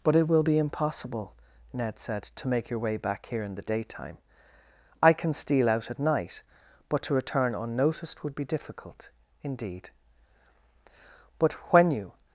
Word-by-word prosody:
"But 155 Hz, 0 st, +4 dB
it 165 Hz, -1 st, +5 dB
will 160 Hz, -1 st, +5 dB
be 155 Hz, 0 st, +3 dB
impossible," 145 Hz, -, -2 dB, 0.4 s
Ned 115 Hz, -3 st, -5 dB
said, 105 Hz, -4 st, -3 dB
"to -, -, -5 dB
make 125 Hz, -1 st, -1 dB
your 120 Hz, -2 st, -3 dB
way 110 Hz, -1 st, -2 dB
back 100 Hz, 0 st, -5 dB
here 115 Hz, -2 st, -4 dB
in 100 Hz, -2 st, -8 dB
the 100 Hz, -, -12 dB
daytime. 110 Hz, 0 st, -5 dB, 0.8 s
I 160 Hz, 0 st, +9 dB
can 160 Hz, -1 st, -2 dB
steal 135 Hz, -5 st, +5 dB
out 110 Hz, +1 st, -1 dB
at 120 Hz, -, -8 dB
night, 145 Hz, -, -1 dB, 0.5 s
but -, -, +1 dB
to 140 Hz, -, +1 dB
return 130 Hz, -2 st, +1 dB
unnoticed 135 Hz, +8 st, -1 dB
would 145 Hz, -2 st, -6 dB
be 145 Hz, -, -5 dB
difficult, 150 Hz, +3 st, -8 dB, 0.3 s
indeed." 115 Hz, -10 st, -8 dB, 1.5 s
"But 160 Hz, -1 st, +3 dB, 0.2 s
when 175 Hz, -1 st, +8 dB
you 100 Hz, -9 st, -5 dB
130 Hz, 160 wpm, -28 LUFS, 110-155 Hz, 1.5 s, I